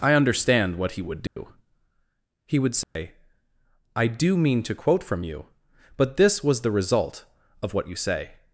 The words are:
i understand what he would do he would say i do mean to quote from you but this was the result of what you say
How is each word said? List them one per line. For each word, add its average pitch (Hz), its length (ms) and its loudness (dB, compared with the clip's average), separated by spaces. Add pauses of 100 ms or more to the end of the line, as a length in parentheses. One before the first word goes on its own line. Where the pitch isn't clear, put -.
i 147 120 4
understand 120 640 2
what 92 160 -2
he 98 80 -8
would 82 200 -8
do - 320 -10 (920)
he 147 120 0
would 131 160 0
say - 380 -8 (840)
i 117 120 2
do 165 300 2
mean 135 260 2
to 107 120 -6
quote 175 280 0
from 87 200 -4
you 78 240 -10 (500)
but 131 200 0
this 202 260 4
was 131 200 0
the 117 100 0
result 101 540 0 (360)
of 101 120 -6
what 82 140 -2
you 85 80 -10
say 76 440 -6 (140)